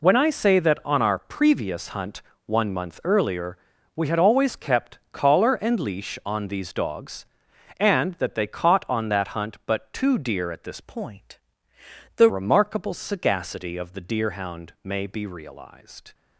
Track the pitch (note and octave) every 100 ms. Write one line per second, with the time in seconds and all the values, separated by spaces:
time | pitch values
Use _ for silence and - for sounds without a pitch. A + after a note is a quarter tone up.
0 | D#3+ A#3 D#4 - G#3 F#3+ D#3+ D3+ C#3+ C#3+
1 | A2 F#2+ _ - G3 A#3+ G2 E2+ - G2+
2 | F#2+ - _ _ - A2 G#2+ F#2 F2+ -
3 | E3+ G3+ A#2+ F2+ F2 F2+ _ _ _ -
4 | D3+ E3 F#3 B3+ C4+ - - A#2+ - -
5 | _ - C#3 D#3 A3+ B3 A3+ A#3 B2 F#2
6 | - - G2+ G#2+ G2+ G2 F2+ - D#2+ D#2
7 | C#3 - - _ _ _ - - G#3 C#3+
8 | D#3+ F3 B2 - G#2+ - E3 F#3+ - A#2+
9 | A2 G2+ G2 A2 G#2+ - - A2 _ -
10 | C#4 B3 A#2+ F#2+ F2 E2+ F#2+ - - A#3
11 | D#3+ G2 _ - _ _ _ _ - -
12 | - - A#2 G2 G2 D3 - G#2 G2+ F#2
13 | - F#2+ B2 F#2+ F#2 F#2+ F2+ F2 F2 F2+
14 | F2 A2 A2 F#2+ F#2 E2+ E2 _ F#2+ G2
15 | G2 G#2+ G2+ F2+ D2+ C#2 C2+ - - -
16 | - _ _